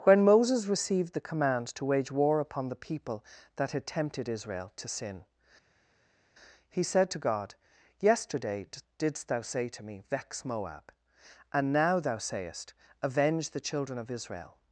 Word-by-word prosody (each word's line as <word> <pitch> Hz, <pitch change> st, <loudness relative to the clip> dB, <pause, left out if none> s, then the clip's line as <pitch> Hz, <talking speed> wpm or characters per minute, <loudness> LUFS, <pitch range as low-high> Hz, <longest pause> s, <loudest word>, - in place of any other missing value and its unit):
When 195 Hz, +1 st, +10 dB
Moses 230 Hz, +3 st, +8 dB
received 185 Hz, -3 st, +1 dB
the 155 Hz, -, -3 dB
command 135 Hz, -7 st, 0 dB
to 135 Hz, -, -5 dB
wage 135 Hz, 0 st, +2 dB
war 145 Hz, +2 st, +4 dB
upon 140 Hz, -3 st, -4 dB
the 125 Hz, -, -6 dB
people 125 Hz, -10 st, -7 dB, 0.3 s
that 140 Hz, -2 st, -1 dB
had 140 Hz, -3 st, -4 dB
tempted 150 Hz, -5 st, -3 dB
Israel 105 Hz, -4 st, -6 dB
to -, -, -9 dB
sin, 100 Hz, -6 st, -6 dB, 1.5 s
he 180 Hz, -, 0 dB
said 185 Hz, +1 st, +4 dB
to 180 Hz, -, -3 dB
God: 105 Hz, -9 st, -2 dB, 0.4 s
"Yesterday 145 Hz, -, +2 dB, 0.3 s
didst 155 Hz, -2 st, -2 dB
Thou 120 Hz, -, -1 dB
say 120 Hz, +1 st, -3 dB
to -, -, -13 dB
me, 105 Hz, -2 st, -13 dB
'Vex 140 Hz, -1 st, -5 dB
Moab,' 100 Hz, -, -7 dB, 0.6 s
and 140 Hz, -1 st, +2 dB
now 160 Hz, +5 st, +5 dB
Thou 145 Hz, -9 st, -1 dB
sayest, -, -, -6 dB, 0.3 s
'Avenge 145 Hz, +3 st, +2 dB
the 145 Hz, -, -6 dB
children 135 Hz, -3 st, -3 dB
of 115 Hz, -, -9 dB
Israel.'" 120 Hz, -3 st, -9 dB
140 Hz, 155 wpm, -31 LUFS, 120-160 Hz, 1.5 s, When